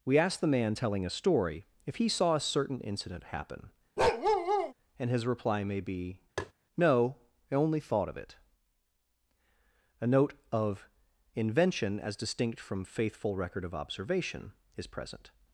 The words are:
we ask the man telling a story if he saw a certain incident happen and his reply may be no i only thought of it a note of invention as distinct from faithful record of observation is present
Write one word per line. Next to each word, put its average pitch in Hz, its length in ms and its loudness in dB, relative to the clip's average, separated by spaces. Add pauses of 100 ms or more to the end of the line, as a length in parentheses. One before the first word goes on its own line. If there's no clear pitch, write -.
we 131 140 4
ask 175 220 2
the 175 80 2
man 120 260 4
telling 101 340 0
a 87 40 -4
story 90 560 0 (200)
if 147 120 -8
he 226 100 0
saw 175 280 2
a 147 40 0
certain 139 420 -2
incident 95 440 -8
happen - 460 -10 (1300)
and 120 140 -2
his 120 160 0
reply 110 360 -2
may 101 180 -2
be 90 400 -8 (560)
no 135 400 4 (340)
i 139 40 0
only 156 260 2
thought 98 260 0
of 73 80 -8
it - 220 -14 (1600)
a 117 80 0
note 135 280 4 (180)
of 107 340 0 (480)
invention 113 640 2
as 104 160 -6
distinct - 460 -4
from 95 240 -6
faithful 107 520 -4
record 92 280 -4
of 87 100 -8
observation 98 800 -6 (240)
is 90 100 -8
present - 440 -12 (220)